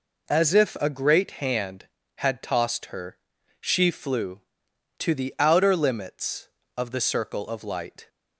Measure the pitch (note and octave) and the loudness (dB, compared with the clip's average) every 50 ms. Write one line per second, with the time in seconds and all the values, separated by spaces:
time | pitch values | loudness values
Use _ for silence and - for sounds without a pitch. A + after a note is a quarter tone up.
0 | _ _ _ _ _ _ C#3 D#3+ E3 D3 E3+ G#3 G#3+ - - - C#3+ D3+ C#3 B2 | _ _ _ _ _ _ 2 2 2 4 6 4 4 4 0 -2 -2 -2 -2 0
1 | C3+ C#3+ D#3 F3+ G3 - - - C#3+ C3 B2+ A2 G2+ F#2+ F#2+ F#2+ - _ _ _ | 2 4 4 4 2 0 -8 -6 -4 -2 -2 -2 -2 -4 -8 -14 -20 _ _ _
2 | _ _ _ - - C3+ B2+ - - - C#3 A#2+ A#2+ A#2 - - - - - F#2+ | _ _ _ -2 -2 -2 -2 -2 -4 -2 0 0 2 0 -2 -8 -10 -10 -10 -8
3 | F2+ F2+ - _ _ _ _ _ _ _ _ _ - - - F3+ F3+ F3 D#3+ - | -8 -10 -12 _ _ _ _ _ _ _ _ _ -4 -4 0 2 2 2 0 -2
4 | - C#3 C3 A#2+ G#2 F#2 F#2 G2+ _ _ _ _ _ _ _ _ _ _ _ _ | -4 -2 -2 -2 -2 -4 -8 -12 _ _ _ _ _ _ _ _ _ _ _ _
5 | - E3+ D#3 C3 C3 C3 - - D3 D#3 E3 F#3 F#3+ G3 F#3+ E3+ D3+ C3+ A#2+ A2 | -2 -2 0 0 -2 -6 -2 0 4 4 6 6 6 4 4 4 2 0 0 -2
6 | F#2+ - _ _ - - - - - _ _ _ _ _ _ - B2 A#2+ A#2+ B2+ | -8 -10 _ _ -8 -8 -8 -10 -14 _ _ _ _ _ _ -6 -6 -4 -4 -4
7 | - - - B2 G#2+ - - G#2 G#2 - A2+ A2 - G#2 F#2+ F2 E2+ - _ - | -2 -2 -2 -2 -4 -2 -6 -6 -6 -6 -8 -8 -6 -6 -6 -6 -6 -8 _ -20
8 | - _ _ _ _ _ _ | -20 _ _ _ _ _ _